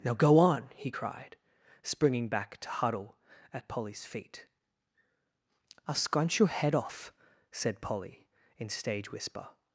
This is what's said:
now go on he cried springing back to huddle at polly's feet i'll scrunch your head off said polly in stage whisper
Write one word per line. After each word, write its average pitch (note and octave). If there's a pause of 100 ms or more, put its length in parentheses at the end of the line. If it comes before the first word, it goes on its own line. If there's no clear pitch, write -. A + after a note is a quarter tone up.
now A#2+
go D3+
on E3
he -
cried - (460)
springing B2
back G#2
to -
huddle G#2+ (360)
at -
polly's G#2+
feet - (1400)
i'll D3
scrunch -
your G#3
head D3
off - (380)
said -
polly - (320)
in A2
stage G#2
whisper - (260)